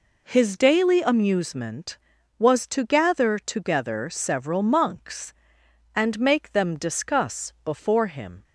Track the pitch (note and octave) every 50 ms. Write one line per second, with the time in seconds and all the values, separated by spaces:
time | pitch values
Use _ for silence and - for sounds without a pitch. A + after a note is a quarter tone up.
0 | _ _ _ _ _ - - B3+ A#3+ G#3 F#3+ - C4 C4 D#4 F4 F#4+ F4+ F4+ F4
1 | - B3 A#3+ A3+ G#3 G3+ F#3+ F3+ E3 - - C3 A#2+ A2+ A2 C3+ E3+ - - _
2 | _ _ _ _ _ _ _ _ G#3+ A#3+ B3+ A#3+ - _ - C4+ B3+ - C#4+ D4
3 | D#4+ F4 F4+ - B3+ A3 G#3+ G#3 _ - - G#3+ E3+ - E3 C#3 B2 A#2+ A2 G#2+
4 | A#2 E3+ - - - - D#3 C3 B2+ D3 E3+ F#3 G#3 A3 C4+ E4 D#4+ - G3+ -
5 | _ - - - - - _ _ _ _ _ _ _ _ _ _ _ _ _ G#3+
6 | A3 A3+ G#3+ G#3+ B3 C4+ D4 D4+ - - - G#3 G3 F3 E3 D3 - E3 - -
7 | - - D4 C4+ F#3 A#2 - - - - _ _ _ D#3+ D3+ - - - G#3+ A#3
8 | A3+ F#3+ D3+ C#3 A2 F2+ F2 F2+ _ _